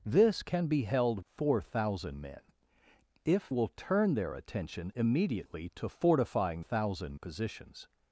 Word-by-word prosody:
This 205 - +6
can 175 -2 -1
be 150 -3 +2
held 120 -3 +1
four 145 +8 +1
thousand 100 - -3
men, 70 -1 -12 0.8
if 180 -2 +2
will 120 -4 +1
turn 195 - +2
their - - -2
attention 90 +2 -7
immediately 115 - 0
to - - -5
fortifying 125 - +2
thousand 95 - -3
positions. 95 +8 -8
115 Hz, 125 wpm, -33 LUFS, 95-155 Hz, 0.8 s, This